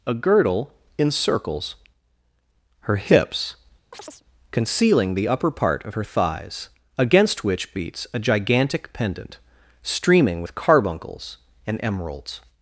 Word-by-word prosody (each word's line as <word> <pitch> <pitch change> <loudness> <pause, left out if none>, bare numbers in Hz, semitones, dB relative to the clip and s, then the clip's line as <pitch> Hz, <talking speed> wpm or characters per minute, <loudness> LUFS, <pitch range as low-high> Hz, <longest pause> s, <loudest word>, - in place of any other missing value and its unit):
A 125 - -1
girdle 145 - +2 0.2
encircles 150 -1 -1 1.1
her 105 - 0
hips, 100 0 +2 1.0
concealing 115 - +2
the 95 +3 -1
upper 130 +7 0
part 150 - -2
of 105 -1 -12
her 110 - -4
thighs, - - -4 0.3
against 185 - +4
which 95 -3 -3
beats 85 -4 -7
a 120 - -3
gigantic 125 +9 0
pendant 90 - -7 0.4
streaming 90 - +3
with 85 - -10
carbuncles - - +1 0.3
and 110 +1 -4
emeralds. 100 -7 -7
110 Hz, 110 wpm, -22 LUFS, 95-145 Hz, 1.1 s, against